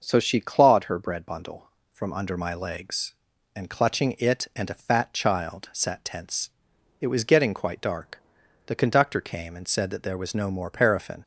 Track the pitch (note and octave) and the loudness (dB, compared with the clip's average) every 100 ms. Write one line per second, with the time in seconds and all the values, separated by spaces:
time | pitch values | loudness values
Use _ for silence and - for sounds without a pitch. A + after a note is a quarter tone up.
0 | - A#2+ - A#2 - - C#3 G#2+ - F2+ | 2 2 2 -2 0 6 8 8 2 -6
1 | G2 F2 - E2+ E2+ D#2+ _ _ _ _ | -4 -8 -8 -10 -10 -16 _ _ _ _
2 | G2 F#2 F#2+ F2+ F2 E2+ F2+ E2+ F#2 - | -8 -6 -4 -4 -4 -6 -8 -8 -8 -8
3 | - _ _ _ _ G#2 F2+ - A#2 - | -8 _ _ _ _ -12 -12 0 0 2
4 | C3+ - A#2+ B2+ - - F#2+ - - A#2 | -2 0 0 0 -4 -8 -8 -8 0 2
5 | A#2+ - G#2+ F#2 E2 F#2 - - - F#2 | 2 0 0 0 -4 -10 -14 -6 -6 -6
6 | - F2 F2 - - _ _ _ _ _ | -10 -12 -10 -10 -10 _ _ _ _ _
7 | B2+ B2+ A2 D#3 B2+ F#2+ F2 F2 A2 E2+ | -2 -2 4 4 4 -2 -6 -4 -6 -6
8 | - - _ _ _ _ - A#2 B2 C3+ | -10 -20 _ _ _ _ -10 0 4 4
9 | - - - F2 E2+ F2 F2+ - F#2+ G2+ | 4 0 -6 -12 -10 -12 -6 -4 -2 -4
10 | G2 F#2 F#2 G#2+ G2+ F#2 F2+ - A#2 G2 | -6 -6 -4 -4 -2 -4 -8 2 4 4
11 | - E2+ | -4 -14